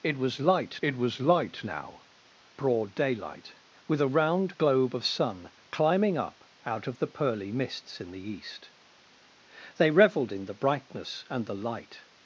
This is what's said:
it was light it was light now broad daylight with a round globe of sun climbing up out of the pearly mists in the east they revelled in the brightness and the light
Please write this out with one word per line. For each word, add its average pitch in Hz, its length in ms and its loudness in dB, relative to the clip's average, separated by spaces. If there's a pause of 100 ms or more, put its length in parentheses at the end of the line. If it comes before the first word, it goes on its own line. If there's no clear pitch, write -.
it 156 140 -2
was 131 220 0
light 151 420 0
it 143 140 0
was 123 240 0
light 147 440 2
now 80 380 -8 (560)
broad 113 360 0
daylight 98 640 -2 (320)
with 147 140 2
a 143 60 4
round 160 520 2
globe 131 380 4
of 117 100 -4
sun 95 460 -2 (200)
climbing 180 460 2
up - 320 -6 (160)
out 110 220 -4
of 123 100 -6
the - 80 0
pearly 107 460 -2
mists - 500 -6
in 92 80 -10
the 95 200 -10
east - 420 -12 (1040)
they 156 140 4
revelled 160 400 6
in 98 140 -6
the 101 100 -8
brightness 135 720 -2
and 123 160 -4
the 104 100 -6
light 110 500 -8 (200)